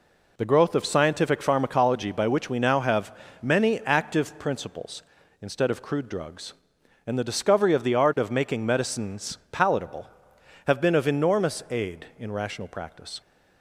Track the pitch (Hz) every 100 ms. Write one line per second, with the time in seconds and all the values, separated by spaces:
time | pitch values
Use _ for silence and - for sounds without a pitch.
0 | _ _ _ _ 110 143 170 147 - 147
1 | 151 151 151 139 - 135 131 131 123 127
2 | 104 95 110 143 - 123 123 135 127 107
3 | 101 - - - 123 170 220 220 - 147
4 | - 160 143 - 147 135 - - - -
5 | _ _ _ _ 101 - 127 113 - 147
6 | 123 98 78 90 - - _ _ _ _
7 | - 127 117 - - 202 202 147 120 120
8 | 147 147 107 123 143 120 110 127 127 -
9 | 101 101 - - _ - 190 127 87 80
10 | - - _ _ _ - - 131 170 165
11 | 139 143 160 208 175 - - 120 95 82
12 | - - 113 104 104 - 92 - 90 -
13 | 87 - _ _ _ _